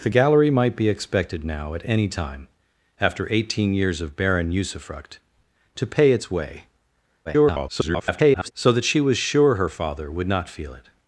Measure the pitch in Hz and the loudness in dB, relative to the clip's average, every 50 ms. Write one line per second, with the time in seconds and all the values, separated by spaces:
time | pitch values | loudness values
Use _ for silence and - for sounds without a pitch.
0 | - 113 107 123 131 147 151 151 151 151 139 127 123 123 - - 110 107 98 - | -2 2 2 4 4 6 4 4 4 4 4 2 2 2 0 0 0 0 0 -2
1 | - - - 98 85 - - 82 76 80 78 76 76 76 80 85 - - 113 110 | -6 -2 -2 -2 -2 -2 -6 -8 -6 -6 -6 -6 -8 -8 -8 -8 -4 -2 0 0
2 | 107 95 - 92 82 67 67 67 69 _ _ _ _ _ _ _ _ _ _ _ | 0 -2 -2 -6 -6 -6 -8 -12 -16 _ _ _ _ _ _ _ _ _ _ _
3 | 101 92 - - 95 - 110 110 107 110 - 107 107 98 98 98 98 95 85 80 | -2 -2 0 -2 -4 0 0 0 0 -2 -2 -2 0 0 2 0 0 0 -2 -4
4 | 85 78 73 - 98 95 92 87 85 85 87 98 95 - - - - - 78 76 | -6 -8 -4 -2 0 0 2 0 0 0 -2 -2 -2 -4 -8 -12 -14 -14 -16 -16
5 | - _ - - _ _ _ _ _ _ _ _ _ _ _ - 123 - - - | -16 _ -20 -20 _ _ _ _ _ _ _ _ _ _ _ -8 -6 -2 2 4
6 | 151 139 127 107 - - 92 85 76 69 80 - - _ _ _ _ _ _ _ | 4 4 4 2 -2 -4 -4 -4 -4 -6 -12 -20 -20 _ _ _ _ _ _ _
7 | _ _ _ _ _ 78 147 151 151 147 82 69 71 69 - - - - 87 82 | _ _ _ _ _ -2 2 4 4 4 2 0 -6 -6 -4 -4 -2 -2 -2 -2
8 | - - 87 - 151 147 135 95 90 - _ - - 127 117 120 117 - - 151 | -2 -4 0 4 4 4 4 2 -2 -10 _ 0 2 2 2 2 0 0 0 2
9 | 143 135 123 - - - - 147 147 143 120 95 92 80 - - 85 78 73 73 | 2 2 2 0 -2 0 4 4 4 4 4 2 -2 -4 -2 -4 -4 -4 -4 -6
10 | 78 73 80 87 90 95 98 92 90 - - - 76 67 64 69 _ _ _ _ | -10 -8 -6 -4 -2 0 0 -2 -2 -6 -12 -12 -12 -12 -12 -18 _ _ _ _
11 | _ | _